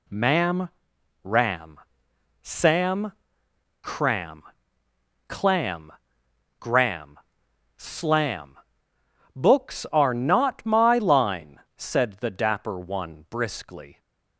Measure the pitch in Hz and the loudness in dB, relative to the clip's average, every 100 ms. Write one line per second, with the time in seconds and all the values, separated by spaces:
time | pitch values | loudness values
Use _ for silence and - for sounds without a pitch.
0 | _ 104 120 160 175 180 180 _ _ _ | _ -2 2 2 0 -2 -6 _ _ _
1 | _ _ 95 113 117 85 80 76 _ _ | _ _ 0 2 2 -4 -12 -20 _ _
2 | _ _ _ _ - - 165 165 180 190 | _ _ _ _ -14 2 2 2 0 -4
3 | 208 _ _ _ _ _ _ _ - - | -6 _ _ _ _ _ _ _ -14 -2
4 | 143 107 82 78 - _ _ _ _ _ | 0 0 -6 -16 -20 _ _ _ _ _
5 | _ _ _ - 196 185 113 85 80 - | _ _ _ -2 0 0 -2 -6 -14 -20
6 | _ _ _ _ _ _ 120 123 123 82 | _ _ _ _ _ _ 2 2 2 -2
7 | 73 73 _ _ _ _ _ _ - - | -12 -20 _ _ _ _ _ _ -16 -6
8 | 160 156 147 90 71 69 _ _ _ _ | 0 2 2 -4 -12 -20 _ _ _ _
9 | _ _ _ 135 156 269 - - - 151 | _ _ _ 0 4 4 2 -14 -2 2
10 | 135 120 131 196 269 - 220 220 233 240 | 2 2 2 2 2 -4 0 2 4 4
11 | 202 143 110 90 76 69 _ _ - 147 | 4 4 4 -2 -8 -20 _ _ -4 -2
12 | 120 98 117 95 110 104 113 92 87 98 | -2 -4 -8 -2 -2 -2 -4 -8 -6 -6
13 | 85 78 76 117 117 - - 87 71 - | -6 -12 -12 -6 -6 -8 -14 -16 -16 -20
14 | _ _ _ | _ _ _